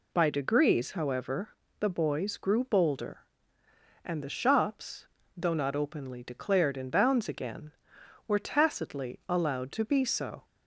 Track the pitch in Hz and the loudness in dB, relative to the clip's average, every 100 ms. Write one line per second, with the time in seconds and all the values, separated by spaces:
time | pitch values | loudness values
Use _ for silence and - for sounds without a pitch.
0 | _ 175 156 143 135 226 302 131 127 190 | _ 2 2 2 2 4 6 4 0 -2
1 | 147 131 123 139 220 _ _ _ 208 180 | 0 -2 -2 -4 -4 _ _ _ -2 0
2 | 156 147 202 - 190 220 254 196 165 135 | 0 0 -4 -4 0 0 2 4 4 0
3 | 120 - _ _ _ _ _ _ _ _ | -6 -10 _ _ _ _ _ _ _ _
4 | - 160 139 - 247 269 170 - - - | -6 -6 -6 -2 2 4 2 -4 -16 -16
5 | - _ _ - 170 160 139 147 147 151 | -20 _ _ -4 -2 0 0 -2 -4 -6
6 | 135 123 120 123 - 196 151 135 131 165 | -10 -10 -10 -10 2 4 4 0 -2 2
7 | 254 262 - 135 127 110 151 _ _ - | 2 2 -2 -6 -8 -8 -14 _ _ -20
8 | - - - 208 - 294 311 - 143 139 | -20 -20 -2 -2 0 2 2 0 -6 -4
9 | 127 - - 180 160 127 131 - 220 277 | -6 -8 -2 0 0 -2 -4 -4 0 2
10 | 254 - 127 143 _ _ | 0 -2 -4 -8 _ _